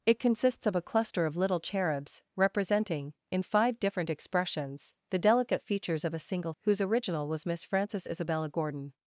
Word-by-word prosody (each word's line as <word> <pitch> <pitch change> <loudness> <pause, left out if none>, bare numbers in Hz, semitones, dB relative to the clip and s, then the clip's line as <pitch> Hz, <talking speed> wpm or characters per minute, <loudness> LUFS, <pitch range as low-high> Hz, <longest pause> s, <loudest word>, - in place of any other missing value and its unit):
It 230 +1 +5
consists 245 0 +2
of 210 -3 +2
a 180 - +2
cluster 215 -4 +1
of 155 +2 -5
little 185 -1 +2
cherubs, 160 -6 -2
representing, 195 -6 +1 0.2
in 185 0 0
five 225 +5 +3
different 195 -4 -1
expressions, 155 -3 -3 0.2
the 185 - +1
delicate 230 +6 +4
features 180 -6 -2
of 165 -1 -2
a 160 - -5
single 175 -4 -3
whose 205 -1 +2
original 190 -8 0
was 160 +2 -4
Miss 170 -1 -1
Frances 200 0 -1
Isabella 160 -2 -2
Gordon. 145 -3 -4
180 Hz, 170 wpm, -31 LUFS, 160-205 Hz, 0.2 s, It